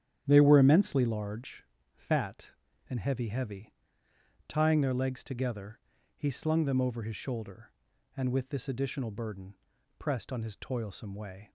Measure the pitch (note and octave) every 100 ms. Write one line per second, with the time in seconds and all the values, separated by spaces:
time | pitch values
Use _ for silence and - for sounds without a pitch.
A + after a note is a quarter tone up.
0 | _ _ - C#3+ C#3+ D3 C3+ D#3+ G#3 C#3
1 | A#2 G#2+ G2+ A2 B2+ - _ _ _ _
2 | - D3+ G2+ - - _ _ _ _ B2
3 | A2+ B2 A2+ A#2+ A#2 G2 A2 _ _ _
4 | _ _ _ _ - D3+ D#3 D#3 C3+ B2+
5 | C3 B2+ - A#2+ B2+ G#2 G2 G#2+ _ _
6 | _ _ C#3+ - D#3 D#3+ C#3+ C3 B2+ A#2
7 | A2 G#2 - A#2 G#2 G#2 - _ _ _
8 | _ - B2+ B2+ B2 C3+ - A#2+ C3+ -
9 | A#2 G#2 A2+ G2 F#2+ - _ _ _ _
10 | - B2+ - A#2+ A2 - - B2+ A2 -
11 | G#2 G2+ G#2 F#2+ G#2+